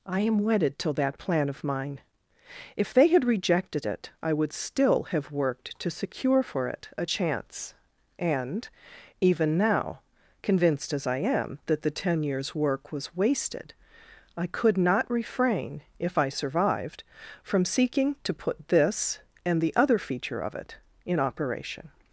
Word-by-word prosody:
I 190 +1 -1
am 220 0 +3
wedded 205 -10 +2
to 155 -4 0
that 140 -1 -1
plan 160 -6 +1
of 140 0 -7
mine. 140 -1 -4 0.7
If 205 - -2
they 265 +4 +9
had 350 -3 +6
rejected 185 - +1
it - - -5
I 160 -1 +1
would 155 -1 0
still 270 - +2
have 150 -6 -3
worked 130 -3 -3
to 175 - -3
secure 260 +10 +1
for 130 - -3
it - - -9
a - - -2
chance, - - -3 0.4
and, 160 - -2 0.5
even 170 -4 +3
now, 210 +2 +1 0.4
convinced 170 -6 +2
as 140 -1 -2
I 125 0 0
am 135 0 -1
that 155 -2 +1
the 155 - 0
ten 170 0 -1
years' 135 0 -3
work 145 -2 -1
was 145 +3 -6
wasted, 220 +10 0 0.6
I 170 +1 -2
could 215 +3 +2
not 185 +6 +3
refrain, 235 - -1 0.2
if 175 +1 -4
I 145 -3 +4
survived, 155 +7 -1 0.4
from 190 -2 +2
seeking 270 +6 +2
to - - -1
put - - -6
this - - +3 0.3
and 170 -2 +2
the 165 -1 0
other 250 -6 +5
feature 130 -8 -5
of - - -6
it - - -11 0.3
in - - 0
operation. - - -3
170 Hz, 155 wpm, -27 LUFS, 145-210 Hz, 0.7 s, they